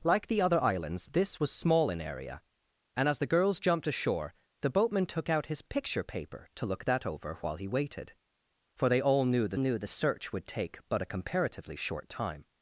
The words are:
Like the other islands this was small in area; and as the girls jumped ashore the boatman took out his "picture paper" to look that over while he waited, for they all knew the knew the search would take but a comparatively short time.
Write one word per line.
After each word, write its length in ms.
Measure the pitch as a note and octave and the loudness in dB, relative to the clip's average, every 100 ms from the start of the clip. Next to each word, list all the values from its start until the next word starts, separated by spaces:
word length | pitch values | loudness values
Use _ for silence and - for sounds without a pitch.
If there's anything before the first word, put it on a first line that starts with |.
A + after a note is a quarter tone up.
Like 240 | E3 F3 - | 4 2 2
the 140 | G#3+ | 2
other 200 | F3+ E3+ | 4 4
islands 480 | B2+ F#2 D#2 F2+ - | 4 2 -2 -4 0
this 300 | E3+ F#3+ - | 0 0 0
was 100 | D3 | 0
small 380 | - E3 E3 C#3 | 2 4 4 4
in 100 | E2+ | 0
area; 420 | D#2 C2+ C2+ C2+ _ _ _ _ _ | -4 -6 -8 -12 _ _ _ _ _
and 140 | B2 C#3+ | 0 0
as 80 | D3 | 0
the 180 | C3+ | 2
girls 240 | E3+ F#3+ F#3+ | 2 2 2
jumped 260 | F#3 E3+ | 0 2
ashore 480 | D#3+ - - F2 D2+ _ _ _ | 0 0 0 0 -2 _ _ _
the 80 | C#3+ | 0
boatman 360 | F#3 A3+ G3+ | 2 2 2
took 240 | F#3 E3+ D#3 | 0 -2 0
out 220 | D#3 - | -2 0
his 100 | D3+ | -8
"picture 440 | - C#4 - - | -4 -4 -2 -4
paper" 420 | - - D2+ - - | -4 -8 -8 -12 -14
to 100 | - | -8
look 200 | G#2+ F#2+ | -4 -2
that 200 | - B2+ | -2 -2
over 280 | - D#2 D#2 D#2+ | -2 -6 -8 -6
while 160 | D#2+ D#2+ | -6 -6
he 100 | G2 | -4
waited, 460 | B2 D3 - - _ _ _ _ _ _ | -4 -4 -8 -12 _ _ _ _ _ _
for 140 | - B2+ | 0 2
they 140 | B2 | 4
all 240 | C#3 C#3 | 4 4
knew 200 | B2+ B2 | 4 2
the 120 | G#2 C3+ | 2 0
knew 180 | C3 A2+ | 0 0
the 120 | G2+ | -4
search 440 | - D3+ - - | 0 0 0 -4
would 120 | G2 - | -6 -6
take 340 | - F2+ - _ | -6 -6 -8 _
but 100 | G#2+ | -4
a 60 | F#2 | -2
comparatively 680 | F#2+ - F#3 D3+ - - D2+ | -6 -4 -2 -2 -4 -10 -8
short 340 | - D#2 - | -6 -6 -8
time. 340 | - G#2 D2+ - _ | -6 -4 -6 -16 _